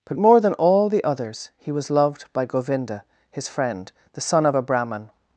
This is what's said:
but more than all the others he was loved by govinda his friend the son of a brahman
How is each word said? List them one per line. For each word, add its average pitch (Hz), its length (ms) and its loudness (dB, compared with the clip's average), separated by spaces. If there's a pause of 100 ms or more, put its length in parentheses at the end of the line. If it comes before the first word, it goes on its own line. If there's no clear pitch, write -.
but 143 120 -8
more 220 240 6
than 208 140 0
all 196 340 4
the 202 160 -2
others 131 540 -6
he - 140 -8
was 147 180 -6
loved 147 420 2
by 131 140 -2
govinda 127 580 -4 (260)
his - 180 -12
friend 107 440 -6 (220)
the - 60 -14
son 156 260 0
of 139 100 2
a 135 80 2
brahman 117 480 -4 (260)